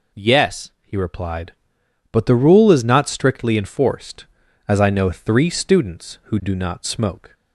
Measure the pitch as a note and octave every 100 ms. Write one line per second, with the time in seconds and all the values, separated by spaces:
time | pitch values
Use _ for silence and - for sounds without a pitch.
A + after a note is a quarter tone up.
0 | _ - G2+ C3+ G#2+ - - _ _ G2+
1 | F2+ - F2 E2 E2+ _ _ _ _ _
2 | _ A2 - B2 C#3+ G3 A3 D3+ A2+ C3
3 | C#3+ - C3+ - A#2+ A2 G#2 - B2+ -
4 | - - - _ _ _ - G2+ G2+ G2
5 | F#2+ F2 - A2+ E3+ - - F3+ G#2 E2
6 | - - _ G#2+ F2+ F#2 F2+ F2 - -
7 | G#2+ - - _ _